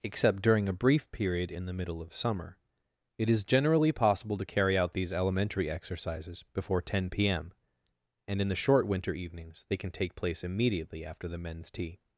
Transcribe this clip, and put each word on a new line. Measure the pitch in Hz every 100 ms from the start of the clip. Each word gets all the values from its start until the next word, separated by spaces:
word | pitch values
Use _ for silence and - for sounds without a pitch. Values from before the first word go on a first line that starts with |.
Except | 107 - 117 98
during | 104 110 98
a |
brief | 92 127 147 -
period | - 95 87 87
in | 87 90
the |
middle | 92 87 82
of | 82
summer, | - 117 98 - - _ _ _ _ _ -
it | 113
is | 113
generally | 104 131 147 160 156
possible | - 110 98 107 104
to |
carry | 98 - 95 95
out | 87
these | 95 90
elementary | 90 95 95 101 - 76
exercises | 82 - 92 87 80 87 85 -
before | - - 92
ten | - 101 92
P | 101 101
M, | 87 80 _ _ _ _ _ _ _
and | - 101
in | 98
the |
short | 90 - 135 101
winter | 95 95
evenings | 82 87 85 82 - _
they | 98
can | 95
take | - 90
place | - 90 82
immediately | 90 95 120 92 80 85
after | 80 80 87
the | 85
men's | 85 82 85
tea. | - 82 87 _